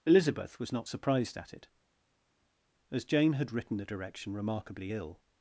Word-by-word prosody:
Elizabeth 165 -4 +6
was 120 - -5
not 120 -3 -3
surprised 130 -4 +1
at - - -11
it, - - -16 1.2
as 125 -3 -1
Jane 155 +4 +6
had 135 -4 -1
written 115 -2 -3
the 100 - -6
direction 100 0 -7
remarkably 105 -1 -4
ill. 90 -7 -7
115 Hz, 155 wpm, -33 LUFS, 105-135 Hz, 1.2 s, Elizabeth